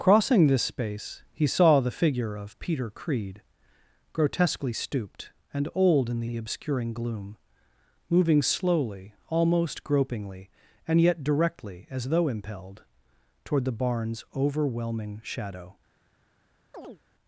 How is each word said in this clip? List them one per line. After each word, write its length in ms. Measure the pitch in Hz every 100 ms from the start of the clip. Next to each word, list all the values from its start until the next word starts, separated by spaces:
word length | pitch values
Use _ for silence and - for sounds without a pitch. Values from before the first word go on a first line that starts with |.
Crossing 460 | - 214 - 233 151
this 160 | 135
space, 580 | - - 113 104 - - _
he 140 | -
saw 340 | 147 - 175 143
the 120 | 123
figure 440 | - 165 127 110
of 220 | 104 104 -
Peter 320 | - 143 117
Creed, 540 | - - 127 98 95 _ _ _ _ _ _ _
grotesquely 600 | - 147 - 175 - 135
stooped 560 | 117 - 139 104 - - _ _
and 160 | 143 143
old 340 | 185 190 147 120
in 100 | 117
the 120 | 117
the 120 | 117
obscuring 580 | 113 - - 135 117
gloom, 440 | 113 117 110 98 107 _ _ _ _ _ _ _
moving 320 | 175 165 151
slowly, 760 | - - 180 170 120 98 98 _ _
almost 560 | 165 165 170 170 -
gropingly, 640 | - 147 131 110 101 95 95 _ _ _ -
and 140 | 165
yet 240 | 170 170
directly, 640 | 143 147 165 - 104 90 -
as 200 | 131 123
though 180 | 165 160
impelled, 560 | 110 101 95 95 95 _ _ _ _ _ _
toward 200 | - 143
the 80 | 127
barn's 520 | 113 127 120 113 113 -
overwhelming 880 | 139 143 143 147 117 117 110 107 104
shadow. 520 | - - 101 92 90 - _ _ _ _ _ _ _ _ _ 330 285 190 _ _